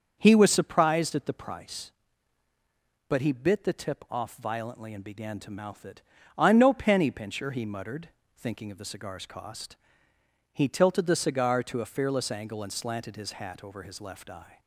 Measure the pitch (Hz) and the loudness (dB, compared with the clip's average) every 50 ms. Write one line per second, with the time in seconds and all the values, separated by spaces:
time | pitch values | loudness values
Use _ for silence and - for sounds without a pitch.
0 | _ _ _ _ - 208 220 214 202 185 - - 160 - - - 160 156 156 165 | _ _ _ _ 8 8 10 10 8 8 6 2 0 2 4 4 4 4 4 2
1 | 160 - - 147 _ - 120 - - - 90 85 92 - - - - - _ _ | 0 -2 -4 -4 _ -4 -8 -8 -10 -12 -12 -12 -12 -14 -14 -14 -14 -16 _ _
2 | _ _ _ _ _ _ _ _ _ _ _ _ _ _ _ _ _ _ _ _ | _ _ _ _ _ _ _ _ _ _ _ _ _ _ _ _ _ _ _ _
3 | _ _ 151 135 131 151 131 120 127 165 208 - - 190 - - - 156 143 _ | _ _ -2 0 0 0 -2 0 0 0 0 2 0 -4 -4 -4 -6 -8 -8 _
4 | - _ - 123 117 107 - - 120 107 113 117 110 117 123 110 110 110 107 98 | -10 _ -6 -6 -6 -6 -10 -10 -8 -6 -6 -6 -6 -8 -10 -12 -14 -12 -12 -12
5 | 98 107 101 104 110 107 107 98 - - 104 98 104 104 101 - - 98 - - | -12 -12 -12 -10 -10 -8 -10 -10 -10 -12 -12 -10 -10 -12 -14 -14 -16 -18 -18 -18
6 | _ _ _ _ - - _ - 151 185 214 226 254 269 262 - - 220 202 190 | _ _ _ _ -20 -18 _ 4 6 8 8 8 8 6 4 2 2 4 4 4
7 | 165 123 - - 110 98 - - - 135 123 123 113 107 101 98 95 107 127 160 | 4 2 0 -4 -10 -10 -8 -8 -8 -6 -6 -6 -6 -6 -6 -8 -8 -10 -10 -12
8 | 165 - _ _ _ _ _ _ - 120 107 - 110 104 101 90 101 - - 98 | -12 -16 _ _ _ _ _ _ -8 -8 -8 -6 -10 -12 -12 -12 -12 -12 -12 -10
9 | - 101 95 90 - - - 92 92 101 117 - - - - _ _ _ _ _ | -10 -10 -10 -10 -12 -14 -14 -14 -14 -14 -14 -14 -16 -16 -18 _ _ _ _ _
10 | _ _ _ _ _ _ _ _ _ _ _ - 147 123 - - 185 185 180 - | _ _ _ _ _ _ _ _ _ _ _ 0 0 0 4 4 4 4 4 0
11 | 175 165 170 - - 165 131 135 123 123 123 123 120 - - 120 107 - - - | 0 0 0 0 0 -2 0 0 0 2 0 0 -2 -4 -6 -6 -8 -6 -4 -4
12 | 135 139 135 131 - - 123 104 107 107 113 107 104 98 - - - 120 117 117 | -2 0 -2 -2 -4 -4 -8 -8 -8 -10 -8 -10 -10 -8 -10 -8 -6 -6 -6 -6
13 | 113 117 101 107 104 - - - 107 92 90 - - 101 98 101 92 101 92 - | -8 -10 -12 -10 -12 -12 -10 -10 -12 -12 -12 -12 -16 -14 -14 -14 -14 -14 -14 -14
14 | 104 95 92 - - - 92 85 82 - - _ _ | -14 -14 -14 -14 -16 -16 -16 -16 -18 -20 -20 _ _